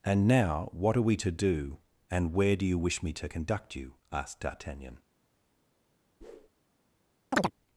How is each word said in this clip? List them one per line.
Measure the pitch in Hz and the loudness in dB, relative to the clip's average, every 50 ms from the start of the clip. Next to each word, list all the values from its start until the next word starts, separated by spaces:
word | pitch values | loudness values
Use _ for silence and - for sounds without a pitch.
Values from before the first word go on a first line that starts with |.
| - | 0
"And | 101 98 101 98 | 2 2 4 6
now | 110 127 131 107 85 76 76 90 - | 6 6 6 4 2 0 -2 -4 -6
what | - 82 92 110 110 | -6 0 0 2 2
are | 120 | 4
we | 113 113 107 | 4 4 2
to | 90 - 98 | 2 2 -4
do, | 85 82 101 95 87 76 71 69 76 - _ _ _ _ _ _ | -2 2 2 2 2 0 -2 -6 -10 -14 _ _ _ _ _ _
and | 90 90 87 82 | 0 0 0 2
where | 82 95 98 101 101 | 2 2 4 4 4
do | 92 98 | 2 2
you | 92 90 87 | 0 2 2
wish | 85 87 - - | 0 0 -2 -2
me | - 82 76 | -4 -6 -6
to | - - | -6 -10
conduct | 76 - 82 80 78 107 101 - _ - | -8 -6 -6 -2 -2 -4 -4 -4 _ -12
you?" | 67 65 65 - _ _ _ | -12 -12 -12 -16 _ _ _
asked | 80 71 71 - - _ | -8 -8 -8 -8 -12 _
D'Artagnan. | - 69 - - - 80 69 69 67 64 60 - _ _ _ _ _ _ _ _ _ _ _ _ _ _ _ _ _ _ _ _ _ _ _ _ - - - - - _ _ _ _ _ _ _ _ _ _ _ _ _ _ _ _ _ 269 285 294 - _ _ _ _ _ | -8 -8 -8 -8 -12 -12 -10 -10 -12 -16 -16 -18 _ _ _ _ _ _ _ _ _ _ _ _ _ _ _ _ _ _ _ _ _ _ _ _ -20 -20 -20 -20 -20 _ _ _ _ _ _ _ _ _ _ _ _ _ _ _ _ _ -2 -2 -2 -2 _ _ _ _ _